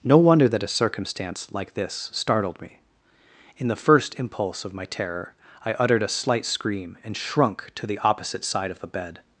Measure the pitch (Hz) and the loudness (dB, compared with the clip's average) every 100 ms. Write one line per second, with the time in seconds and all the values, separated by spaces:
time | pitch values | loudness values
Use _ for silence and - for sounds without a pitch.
0 | - 151 170 165 127 107 101 - 113 - | 8 8 10 8 6 2 -4 0 0 -2
1 | 95 - 92 - - 101 95 - 95 - | -8 -8 -8 -8 -10 -8 -8 -6 -8 -8
2 | - - - 110 95 - - _ _ _ | -10 -6 0 0 0 -8 -18 _ _ _
3 | _ _ _ _ - _ 123 107 - 147 | _ _ _ _ -20 _ -4 0 6 6
4 | - - 120 - 98 - 98 95 92 - | 4 -8 -8 -4 -6 -6 -10 -10 -10 -6
5 | 92 87 - _ - - 113 110 120 117 | -6 -6 -10 _ -20 -10 -6 0 2 2
6 | 104 - - 117 - - 110 101 87 90 | 2 -2 -2 -2 -2 -6 -4 -6 -8 -14
7 | 110 101 - 151 127 98 - - 107 104 | -12 -10 -4 2 2 0 -14 -10 -6 0
8 | 107 107 - - - 101 95 90 85 95 | 0 0 -4 -8 -4 -4 -4 -8 -10 -10
9 | 87 85 _ _ | -10 -14 _ _